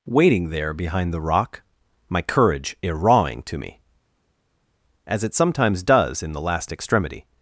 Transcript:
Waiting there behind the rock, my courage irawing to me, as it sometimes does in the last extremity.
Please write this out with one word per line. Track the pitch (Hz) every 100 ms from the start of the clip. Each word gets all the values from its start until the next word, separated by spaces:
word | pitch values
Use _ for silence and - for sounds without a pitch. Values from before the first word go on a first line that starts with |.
| -
Waiting | 127 175 104 85
there | 78 76
behind | 80 87 92 87
the | 85
rock, | 78 85 117 - _ _ _ _ _
my | 90
courage | - - 113 71 67 -
irawing | 90 78 101 120 76 58
to | - 78
me, | 50 - _ _ _ _ _ _ _ _ _ _ _ _ -
as | 104
it | 107
sometimes | - 170 160 113 92
does | 92 131 71 -
in | 80
the | 73
last | 82 85 -
extremity. | 80 - 113 85 80 _ _